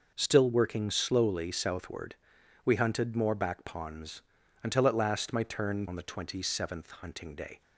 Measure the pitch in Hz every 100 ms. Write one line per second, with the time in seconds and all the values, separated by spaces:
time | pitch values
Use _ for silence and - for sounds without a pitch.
0 | _ - - 143 131 120 113 110 104 -
1 | - 123 113 90 85 - 95 92 - 50
2 | - - _ _ _ _ - 110 117 107
3 | 120 113 107 107 92 87 - 87 80 78
4 | 80 - _ _ _ _ 117 131 127 113
5 | 107 104 - 120 110 - 104 101 101 90
6 | - - 87 95 92 - 90 85 - -
7 | 82 - 82 71 76 - _